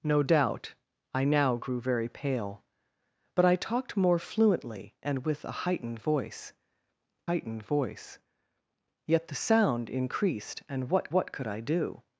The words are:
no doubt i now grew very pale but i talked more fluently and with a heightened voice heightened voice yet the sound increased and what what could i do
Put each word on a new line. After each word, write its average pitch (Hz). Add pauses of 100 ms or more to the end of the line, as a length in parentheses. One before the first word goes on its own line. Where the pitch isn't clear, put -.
no 151
doubt 139 (400)
i 131
now 143
grew 123
very 120
pale 113 (720)
but 180
i 180
talked 240
more 185
fluently 123
and 135
with 151
a -
heightened 117
voice - (760)
heightened 113
voice - (840)
yet 160
the -
sound 147
increased 127
and 131
what 180
what 175
could 123
i 104
do 135 (160)